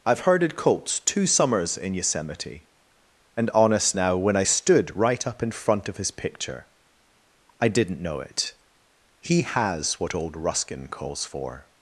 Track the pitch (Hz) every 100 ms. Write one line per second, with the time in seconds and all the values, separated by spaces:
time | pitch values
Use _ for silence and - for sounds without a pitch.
0 | 117 123 - 180 170 - 147 101 - -
1 | - 202 190 - 143 107 85 - 95 92
2 | - 80 78 76 - 71 _ _ _ _
3 | _ _ _ - 113 110 110 107 - 95
4 | 92 92 98 98 98 - - 160 90 92
5 | 117 120 127 - 113 - - 104 101 98
6 | 98 - - - - 64 - _ _ _
7 | _ _ _ _ _ _ 117 110 95 85
8 | 85 71 65 - - - _ _ _ _
9 | _ _ - 170 147 127 107 82 76 -
10 | 85 87 82 80 82 78 - 67 67 -
11 | 69 71 - 71 65 65 - _